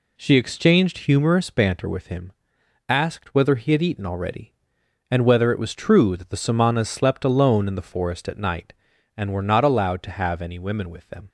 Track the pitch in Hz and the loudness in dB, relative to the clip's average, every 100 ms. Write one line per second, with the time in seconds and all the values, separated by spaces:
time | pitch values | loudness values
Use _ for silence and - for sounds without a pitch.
0 | _ _ - 135 120 - 165 175 185 - | _ _ 2 2 2 0 2 4 2 -2
1 | - 143 151 180 - - 98 90 92 87 | 0 2 4 0 0 0 0 0 -6 -8
2 | - 90 90 _ _ _ _ _ - 131 | -8 -10 -10 _ _ _ _ _ -4 -2
3 | 160 - - 131 135 131 151 151 175 139 | -2 -6 -2 0 2 0 0 0 0 -4
4 | 95 90 90 - 110 _ _ _ _ _ | -8 -6 -6 -8 -18 _ _ _ _ _
5 | _ 127 120 120 117 117 110 - - 214 | _ 2 4 4 2 0 -6 -6 4 6
6 | 107 90 92 104 - 117 117 117 107 - | 6 0 -8 -6 -2 2 2 2 -4 0
7 | 135 - 135 131 139 107 98 95 - 92 | -2 0 0 2 4 4 0 -6 -8 -6
8 | 87 87 - - 101 85 - _ _ _ | -4 -4 -10 -6 -6 -6 -10 _ _ _
9 | _ - 101 98 98 107 143 123 95 90 | _ -8 -4 -4 0 2 2 2 0 -4
10 | - 92 90 85 85 87 95 107 87 82 | -8 -6 -4 -4 -8 -8 -6 -6 -8 -12
11 | _ - 98 | _ -18 -16